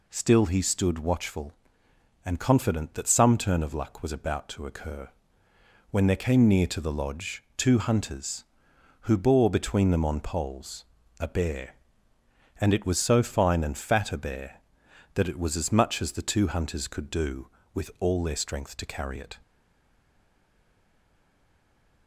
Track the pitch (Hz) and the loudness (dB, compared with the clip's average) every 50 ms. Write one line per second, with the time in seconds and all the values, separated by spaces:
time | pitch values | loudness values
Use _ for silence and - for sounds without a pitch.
0 | _ _ - - - - 117 113 107 85 92 95 90 - - - 98 90 82 78 | _ _ -12 -4 4 6 6 6 6 4 2 0 0 0 -2 0 0 0 0 0
1 | 76 82 87 82 - - - 78 73 73 - _ _ _ _ _ _ _ _ _ | -2 -2 -2 -2 -4 -10 -10 -12 -12 -12 -16 _ _ _ _ _ _ _ _ _
2 | _ _ _ _ _ 90 87 - - - 131 127 - 104 85 78 78 - _ - | _ _ _ _ _ -6 -6 -4 2 2 2 4 4 0 -2 -2 -6 -8 _ -8
3 | - - - - 117 120 117 110 - 101 90 85 78 76 76 76 69 - _ - | -2 0 4 6 6 6 4 2 2 0 0 0 0 -2 -4 -6 -8 -8 _ -10
4 | - 78 76 73 - 80 73 71 - - - - 73 67 - - - 82 73 69 | -8 -8 -8 -6 -6 -6 -6 -6 -8 -12 -14 -12 -12 -12 -12 -12 -12 -12 -10 -12
5 | 65 64 _ _ _ _ _ _ _ _ _ _ _ _ _ _ _ _ - 101 | -14 -16 _ _ _ _ _ _ _ _ _ _ _ _ _ _ _ _ 0 2
6 | 98 95 95 - - 123 127 127 120 110 98 92 90 80 - - 76 80 73 73 | 4 4 4 2 2 2 6 6 8 8 6 6 4 2 -2 -4 -4 -4 -4 -2
7 | 69 69 69 78 95 - - - _ _ _ - - 131 127 110 - - 113 104 | -4 -6 -6 -8 -10 -12 -12 -12 _ _ _ -2 2 4 2 2 2 0 0 0
8 | 98 - - 67 - - - - _ _ _ _ _ _ _ _ _ _ _ _ | -2 -4 -10 -10 -10 -10 -12 -12 _ _ _ _ _ _ _ _ _ _ _ _
9 | - - 110 95 92 127 135 131 120 104 92 92 - - - 101 98 95 87 82 | 0 0 0 2 4 4 4 6 4 4 2 0 -2 0 0 2 4 4 4 2
10 | 80 76 76 73 - - - 87 73 67 67 65 - - - - - _ _ _ | 2 0 -2 -4 -6 -6 -6 -6 -6 -6 -8 -12 -14 -16 -16 -18 -18 _ _ _
11 | _ _ _ _ - - - 98 87 82 73 65 65 - - _ _ _ _ _ | _ _ _ _ -10 -4 -2 -2 -2 -2 -4 -6 -10 -14 -18 _ _ _ _ _
12 | _ _ _ _ _ _ _ _ _ _ _ - 107 101 101 104 - 92 87 - | _ _ _ _ _ _ _ _ _ _ _ 0 4 4 4 4 2 0 -2 0
13 | - - 120 120 117 - - 113 95 90 87 85 78 76 71 - - - 113 110 | 2 4 4 4 4 2 2 2 4 4 4 2 0 -2 -4 -8 -2 0 0 0
14 | 98 - - 73 73 73 65 67 67 67 - _ _ _ _ _ _ _ _ - | 0 -2 -8 -8 -6 -8 -10 -10 -12 -14 -18 _ _ _ _ _ _ _ _ -20
15 | _ _ _ - 95 90 - - 85 80 76 82 78 - 110 107 120 - - - | _ _ _ -2 -2 -2 -2 -4 -4 -4 -2 -4 -2 2 2 2 2 2 0 -6
16 | 95 80 - - - - - 107 101 85 - 87 80 - - 73 69 - - - | -6 -6 -6 -8 -8 -2 0 2 0 2 0 -2 -4 -4 -6 -8 -8 -8 -8 -10
17 | 73 71 - 85 78 71 65 65 64 _ _ _ _ _ _ 95 - - - _ | -10 -6 -4 -2 -2 -2 -4 -8 -12 _ _ _ _ _ _ -8 -8 -8 -8 _
18 | 95 90 92 87 85 82 71 - - - 76 71 71 - - - - - - - | -2 0 0 0 -2 -2 -4 -6 -6 -8 -8 -10 -10 -10 -14 -14 -14 -12 -8 -8
19 | 73 67 67 65 - - - - _ _ _ _ _ _ _ _ _ _ _ _ | -8 -8 -8 -10 -12 -16 -18 -20 _ _ _ _ _ _ _ _ _ _ _ _
20 | _ _ _ _ _ _ _ _ _ _ _ _ _ _ _ _ _ _ _ _ | _ _ _ _ _ _ _ _ _ _ _ _ _ _ _ _ _ _ _ _
21 | _ _ _ _ _ _ _ _ _ _ _ _ _ _ _ _ _ _ _ _ | _ _ _ _ _ _ _ _ _ _ _ _ _ _ _ _ _ _ _ _
22 | _ | _